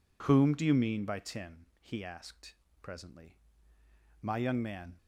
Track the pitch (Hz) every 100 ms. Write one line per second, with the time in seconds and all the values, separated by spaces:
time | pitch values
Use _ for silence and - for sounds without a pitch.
0 | _ _ - 135 143 147 160 139 113 110
1 | 101 101 - 113 87 82 82 _ - 113
2 | 90 85 - - - _ _ _ - 87
3 | 90 - 82 _ _ _ _ _ _ -
4 | _ - 107 113 123 127 110 98 87 87